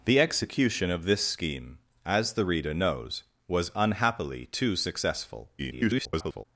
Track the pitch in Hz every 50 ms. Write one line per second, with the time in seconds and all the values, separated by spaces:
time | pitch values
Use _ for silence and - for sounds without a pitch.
0 | _ 113 127 135 151 165 - - - - - - 135 113 - - 95 90 90 85
1 | 82 95 104 101 - - - - 90 78 71 65 62 62 65 - _ _ _ _
2 | _ 85 98 107 110 - - 113 101 90 87 80 71 78 76 82 95 90 73 62
3 | 57 - - - - _ _ _ _ - 87 87 87 - - 104 107 107 104 -
4 | 120 117 117 - 82 69 65 62 62 _ - - 131 117 95 - - 90 - -
5 | - 87 - - - - - 55 55 - _ - 71 64 62 64 - 107 117 131
6 | - - - 80 80 80 - - - _ _